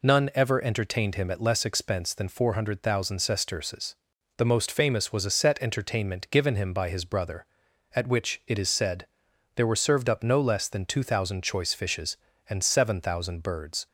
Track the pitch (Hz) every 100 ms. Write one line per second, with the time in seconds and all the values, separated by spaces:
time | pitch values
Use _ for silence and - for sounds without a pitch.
0 | 131 139 139 - 131 131 127 110 107 -
1 | 104 95 90 92 113 113 110 - - 95
2 | 85 - 95 - 120 107 104 101 110 101
3 | 95 95 - 98 - 85 - - - -
4 | _ _ _ - 120 120 - - 147 113
5 | - 107 98 - 151 143 120 110 98 113
6 | 101 92 - 143 143 104 95 92 90 92
7 | 85 101 85 82 - _ _ _ _ -
8 | 120 120 - - - 104 92 - 101 90
9 | - _ _ _ _ - 117 110 - 143
10 | 123 110 117 135 131 104 - 101 92 143
11 | 127 107 92 95 - 98 85 - 92 -
12 | 80 - _ _ - 98 - - 117 95
13 | 90 87 85 87 87 82 78 - -